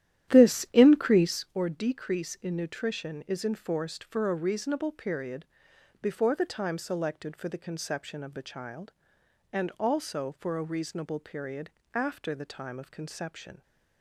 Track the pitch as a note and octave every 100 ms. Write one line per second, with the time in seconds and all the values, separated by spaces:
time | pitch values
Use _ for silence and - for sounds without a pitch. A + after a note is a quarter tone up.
0 | _ _ _ B3+ A#3 - - A#3 C4+ D4
1 | - G3+ E3+ - - F#3+ F3 D#3 A3+ B3+
2 | - F3+ E3 - F#3 E3+ E3 - A3+ A3
3 | D#3+ D3+ D#3 F#3 A3 A3 - D#3+ D#3+ -
4 | - A3+ G#3 E3+ F3 G#3+ C#4 C#4+ D#4 D4+
5 | G3+ D3+ C3 C3 - _ _ - _ _
6 | G3+ - A3+ C#4+ F4+ - F#3+ E3 - F3
7 | D#3+ D#3 D3+ D3+ F3 F3+ - E3 - C#3+
8 | - D3+ C#3 C#3 - C3+ B2 B2+ - _
9 | _ _ _ _ _ G3 F#3+ - A3 D4+
10 | - D3+ C3+ D#3 F3+ E3 D#3+ E3 D#3+ F3
11 | D#3 D3+ - D3+ C#3 C3+ D#3+ _ _ A#3
12 | C#4 - - C#3+ C#3+ - C3+ B2+ C3+ -
13 | D#3 - E3 - - - _ _ _ _